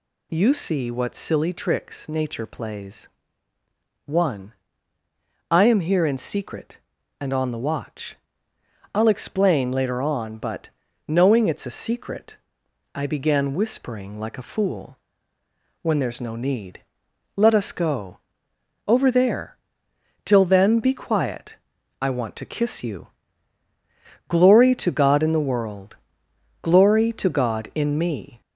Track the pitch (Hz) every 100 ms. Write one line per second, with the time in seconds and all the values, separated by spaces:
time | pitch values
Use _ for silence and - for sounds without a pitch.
0 | _ _ _ 165 214 294 - 147 120 120
1 | 123 - - 156 160 175 - 127 - -
2 | - 156 156 - 110 - 113 104 98 -
3 | - _ _ _ _ _ _ _ _ _
4 | - 160 160 104 98 _ _ _ _ _
5 | _ _ _ _ _ 170 220 220 165 190
6 | 160 135 - 202 - - - - _ _
7 | _ _ 139 131 131 117 131 156 101 -
8 | - - _ _ _ _ _ _ _ 202
9 | 226 208 - 196 196 151 127 131 131 123
10 | 143 139 110 110 120 101 - _ _ _
11 | - 160 185 226 214 147 123 - - 233
12 | - 104 - - _ _ _ _ _ -
13 | 139 147 147 147 139 139 220 - - 107
14 | 95 107 110 - - - 196 113 - -
15 | _ _ _ _ _ _ _ _ 165 151
16 | 127 113 120 113 131 127 95 - _ _
17 | _ _ _ - 214 220 - - 165 131
18 | 98 87 _ _ _ _ _ _ - 247
19 | 269 247 254 120 82 _ _ _ _ _
20 | _ _ - 202 185 185 196 226 254 262
21 | - 208 123 - - - _ _ _ _
22 | 139 123 113 - - - 233 - 120 92
23 | 87 _ _ _ _ _ _ _ _ _
24 | - - _ 170 185 214 254 247 - 139
25 | 139 143 156 160 143 123 113 101 98 -
26 | _ _ _ _ _ _ 165 175 202 214
27 | 226 - 185 147 120 110 107 - 147 147
28 | 175 135 - - _